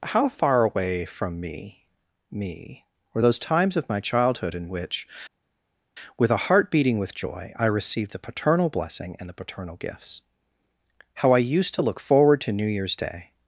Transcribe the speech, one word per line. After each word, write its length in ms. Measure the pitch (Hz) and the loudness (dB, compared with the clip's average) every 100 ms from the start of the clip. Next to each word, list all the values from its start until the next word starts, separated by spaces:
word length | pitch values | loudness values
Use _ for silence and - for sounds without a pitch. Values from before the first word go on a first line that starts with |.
How 260 | - 214 277 | 0 0 0
far 340 | - 147 123 | 0 4 4
away 420 | 110 98 92 90 | 4 2 -2 -2
from 340 | 82 - 92 85 | -4 -4 -4 -4
me 480 | 85 78 104 _ _ _ _ _ _ | -6 -8 -12 _ _ _ _ _ _
me 540 | 101 98 85 - 131 _ _ _ | -8 -6 -8 -14 -20 _ _ _
were 80 | 113 | 2
those 200 | 120 117 | 2 2
times 360 | - 160 190 175 | 0 2 2 0
of 140 | - | -2
my 100 | 104 | -4
childhood 540 | - 120 123 123 87 87 | 0 2 2 0 -4 -6
in 140 | 87 | -6
which, 360 | 90 87 - - - - _ _ _ _ _ _ - - - | -6 -6 -8 -10 -18 -18 _ _ _ _ _ _ -20 -20 0
with 120 | 117 | 2
a 180 | 104 - | 2 4
heart 220 | 190 202 | 4 4
beating 280 | 160 131 110 | 2 2 2
with 160 | 95 | -2
joy, 380 | - 73 92 92 - | -6 -8 -8 -12 0
I 80 | |
received 460 | 113 104 - - 104 | 2 2 -2 -4 -6
the 80 | - | -8
paternal 500 | - - - 170 170 | -12 -2 2 2 2
blessing 480 | 95 80 - 90 85 | -2 -4 -8 -10 -10
and 80 | 90 | -12
the 100 | - | -12
paternal 380 | - - 87 85 | -14 -10 -12 -8
gifts! 440 | 85 - - - _ _ _ _ _ _ _ _ _ | -10 -10 -14 -14 _ _ _ _ _ _ _ _ _
How 160 | - 131 | 0 4
I 80 | 123 | 4
used 340 | 123 160 190 | 4 0 0
to 80 | - | 0
look 160 | 131 - | -2 -2
forward 420 | - 139 147 143 | 4 6 6 4
to 100 | - | 0
New 140 | 101 107 | -2 0
Year's 300 | 104 95 - | -2 -2 -4
Day! 340 | - 85 - _ | -6 -8 -16 _